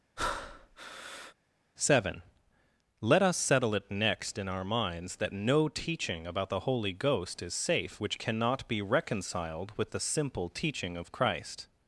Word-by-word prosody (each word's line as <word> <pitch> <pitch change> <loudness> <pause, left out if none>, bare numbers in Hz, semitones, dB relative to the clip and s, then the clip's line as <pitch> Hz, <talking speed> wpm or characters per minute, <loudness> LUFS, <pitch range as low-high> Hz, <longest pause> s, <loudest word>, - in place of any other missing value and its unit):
Seven, - - +4 0.8
Let 115 - +7
us 185 -3 +5
settle 125 -7 +4
it 100 0 -3
next 105 +1 +1
in 95 -2 -4
our 95 0 -4
minds 90 -5 -2
that - - -1
no 135 +10 +3
teaching 155 - -3
about 95 +2 -3
the 95 - -1
Holy 120 -7 0
Ghost 90 - -1
is - - -7
safe - - 0
which - - -3
cannot 115 +3 0
be 115 -3 0
reconciled 95 - -2
with 110 - -2
the - - -4
simple 110 - -1
teaching 95 - -3
of 85 - -10
Christ. - - -1
105 Hz, 140 wpm, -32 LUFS, 95-125 Hz, 0.8 s, Let